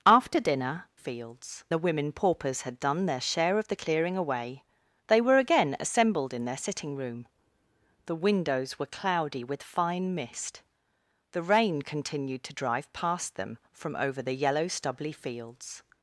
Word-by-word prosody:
After 255 +8 +9
dinner, 135 - -1
fields 120 0 -10
the 165 +2 0
women 150 -4 +1
paupers 145 -7 0
had 125 -1 -9
done 145 +7 +1
their 130 -8 -1
share 170 +9 +3
of 215 - -2
the 205 - -2
clearing 165 +3 0
away, 130 -6 -3 0.4
they 220 +1 +7
were 260 +2 +7
again 265 - +5
assembled 220 - +3
in 120 0 -4
their 125 +2 -4
sitting 150 -4 -5
room. 120 -3 -7 0.8
The 170 - -2
windows 165 -8 +1
were 145 -1 -6
cloudy 160 -10 0
with 140 +2 -6
fine 180 +1 -1
mist; 130 -7 -6 0.7
the 175 - -2
rain 200 -6 +4
continued 140 -3 -5
to 145 - -10
drive 130 +1 -2
past 175 0 -2
them 110 +5 -7
from - - -7
over 135 -1 -2
the 130 +1 -2
yellow 145 +5 +1
stubbly 150 -2 -4
fields. 120 -3 -10
145 Hz, 155 wpm, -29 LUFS, 130-180 Hz, 0.8 s, After